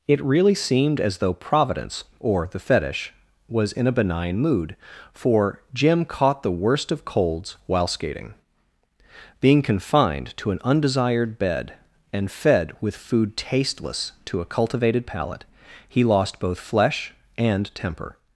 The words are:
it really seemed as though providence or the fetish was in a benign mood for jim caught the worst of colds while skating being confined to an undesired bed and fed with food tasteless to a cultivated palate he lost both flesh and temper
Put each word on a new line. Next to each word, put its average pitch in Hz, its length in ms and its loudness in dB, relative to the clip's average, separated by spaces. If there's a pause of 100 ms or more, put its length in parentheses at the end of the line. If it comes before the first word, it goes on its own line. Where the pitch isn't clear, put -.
it 143 160 4
really 175 320 4
seemed 143 440 2
as 101 200 -2
though 92 140 0
providence 90 720 -2 (140)
or 92 320 0
the - 80 -8
fetish 80 540 0 (340)
was 110 240 -2
in 123 160 -2
a 127 40 2
benign 90 480 -2
mood 113 360 -2 (380)
for 107 480 0 (120)
jim 156 320 2
caught 139 360 0
the 104 100 -2
worst 104 400 0
of - 140 -6
colds 82 520 -2 (100)
while 87 200 0
skating - 460 -8 (1040)
being 143 220 6
confined 95 760 0
to - 140 -4
an 92 120 -4
undesired 123 720 0
bed 82 360 -4 (400)
and 98 180 -2
fed 101 500 2
with 107 140 -4
food 110 420 -2
tasteless - 760 -4 (120)
to 90 160 -4
a 85 40 -6
cultivated 117 600 0
palate - 400 -8 (420)
he 123 160 2
lost 101 360 2
both 90 200 -4
flesh - 540 0 (240)
and 104 380 0
temper - 420 -8 (180)